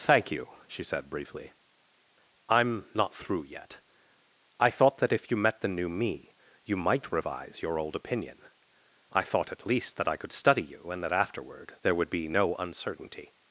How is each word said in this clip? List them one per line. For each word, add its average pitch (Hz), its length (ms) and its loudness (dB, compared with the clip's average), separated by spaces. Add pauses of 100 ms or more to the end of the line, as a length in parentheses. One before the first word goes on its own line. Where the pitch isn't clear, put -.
"Thank 135 280 4
you," 67 180 -6 (180)
she - 160 -10
said 69 280 -6
briefly. 73 420 -10 (960)
"I'm 117 460 2
not 104 180 0
through 87 300 -4
yet.... 69 380 -16 (760)
I 120 120 6
thought 135 260 6
that 127 160 2
if - 160 -2
you 120 80 2
met 107 240 2
the 107 60 -2
new 90 220 -2
me... 90 440 -4 (320)
you 101 100 0
might 92 360 0
revise 73 500 -4
your 82 160 -2
old 78 180 -4
opinion.... 80 440 -6 (720)
I - 100 2
thought - 300 0
at - 160 -10
least 120 300 -2
that 87 100 0
I 78 100 0
could - 140 -12
study 131 320 2
you 71 260 -14
and 90 140 -4
that 82 80 0
afterward 69 720 -2
there 92 100 4
would 85 160 2
be 85 180 -2
no 87 280 2
uncertainty.... 85 800 -8 (160)